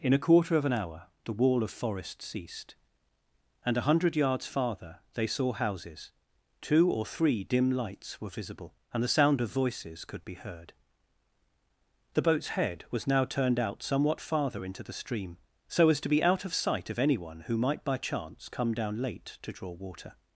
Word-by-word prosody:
In 135 -4 +4
a 135 - +5
quarter 170 +1 +6
of 150 -2 +3
an 135 - +2
hour 85 -8 -4 0.2
the 115 - -4
wall 125 +2 +4
of 110 - -2
forest 100 -7 -6
ceased, - - -9 0.9
and 120 -1 +1
a 120 - 0
hundred 165 +3 +4
yards 135 -4 +1
farther 105 -11 -4 0.2
they 115 -1 -1
saw 130 +1 0
houses. 95 -8 -5 0.5
Two 165 +4 +5
or 110 -7 -1
three 135 -6 +1
dim 125 +3 +2
lights 120 -7 -4
were - - -8
visible, - - -10 0.2
and 120 -1 -1
the 125 - +2
sound 145 -3 +5
of 120 - -2
voices 120 -11 -3
could - - -11
be - - -9
heard. 85 0 -12 1.4
The - - +3
boat's 160 -2 +2
head 90 -4 -2
was 120 -3 -3
now 135 -1 +3
turned 125 -2 +1
out 110 -4 -3
somewhat 145 +3 +1
farther 140 -10 -2
into 95 +1 -8
the - - -11
stream, 95 -9 -6 0.3
so 165 -2 +6
as 150 -2 +3
to - - -4
be 150 +1 +4
out 185 +3 +3
of 185 - -6
sight - - 0
of - - -5
anyone 105 - 0
who 115 - -3
might 130 +6 0
by 135 -2 0
chance - - -6
come 115 -2 -1
down 110 -2 -3
late 130 - -7
to - - -7
draw 95 - -10
water. 90 -1 -12
125 Hz, 190 wpm, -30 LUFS, 105-145 Hz, 1.4 s, quarter